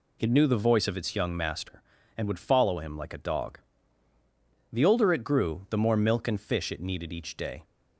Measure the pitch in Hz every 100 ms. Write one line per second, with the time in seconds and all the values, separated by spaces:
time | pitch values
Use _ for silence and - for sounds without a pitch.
0 | _ _ 117 127 151 117 113 117 101 92
1 | 87 104 87 85 80 78 - - _ _
2 | _ - 104 101 - 131 110 87 78 76
3 | 73 78 85 78 57 - _ _ _ _
4 | _ _ _ _ _ _ _ 113 160 226
5 | 202 156 113 123 87 80 95 107 113 107
6 | 107 117 117 104 - 117 - 92 92 90
7 | 82 82 80 - 78 64 - _ _